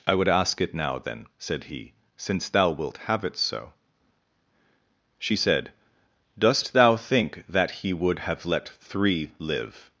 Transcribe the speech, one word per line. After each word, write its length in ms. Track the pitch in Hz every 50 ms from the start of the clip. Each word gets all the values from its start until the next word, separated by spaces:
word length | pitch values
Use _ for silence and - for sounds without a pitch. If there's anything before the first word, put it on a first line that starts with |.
| _
"I 100 | - 95
would 120 | 92 95
ask 340 | 92 87 92 92 - - -
it 120 | 92 85 85
now, 260 | 80 78 69 65 65
then," 260 | - 62 57 57 55 - _
said 280 | _ - - 82 69 -
he, 280 | - 76 62 53 - _ _ _ _ _
"since 320 | - - - 98 90 - -
thou 200 | - 101 95 87
wilt 280 | 78 71 78 69 - - -
have 180 | - 110 107 92
it 140 | 90 -
so." 360 | - - - - 55 57 - _ _ _ _ _ _ _ _ _ _ _ _ _ _ _ _ _ _ _ _ _ _ _ _ _ _ _ _ _
She 180 | _ - - 110
said: 360 | 101 - 101 80 67 62 - _ _ _ _ _ _ _ _ _ _ _ _ _
"Dost 360 | - 107 113 139 - - - -
thou 220 | 127 123 117 113
think 460 | 110 - - 131 127 104 78 - 90 -
that 240 | - 85 95 90 -
he 220 | - - - 98 90
would 260 | 80 87 90 90 -
have 260 | - 92 82 78 -
let 240 | 87 82 73 - -
three 640 | - _ - - - 98 101 101 90 82 76 - - _
live?" 500 | 82 78 73 62 57 55 - - - _ _ _